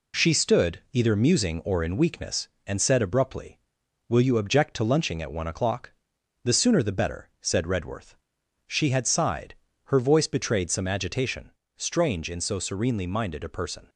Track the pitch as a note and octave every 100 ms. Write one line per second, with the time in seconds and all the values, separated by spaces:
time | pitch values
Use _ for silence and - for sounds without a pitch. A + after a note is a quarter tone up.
0 | _ - E3+ D3 - G#3 F2 E2 _ B2
1 | A2+ G2+ B2+ F3 F#2 E2 - F2+ E2 G2
2 | E3 - - - - _ - G2 - C3
3 | G2+ A#2+ C3+ - - - _ _ _ _
4 | _ A#2+ C3 A#2 G2+ C3+ D3+ - A2 D3
5 | - E2 D2 D#2+ D#2+ - A#2+ A#2 - _
6 | _ _ _ _ A#2+ A2+ B3 G#3+ G#2 F#2+
7 | F2+ B1 - _ - G2 E2 F#2 B1+ C2
8 | - _ _ _ _ _ _ - D3+ C3
9 | - - D3 D2+ - - _ _ - C3+
10 | B2 D#3+ - C3+ - G#2+ F2+ - F#2 G2
11 | F#2+ - C3 - C2+ _ _ _ - E3
12 | E3 F2 D#2 F2 - G2 - G2 B2 A2
13 | F2+ G#2 G#2 D2+ D#2+ - F2 - -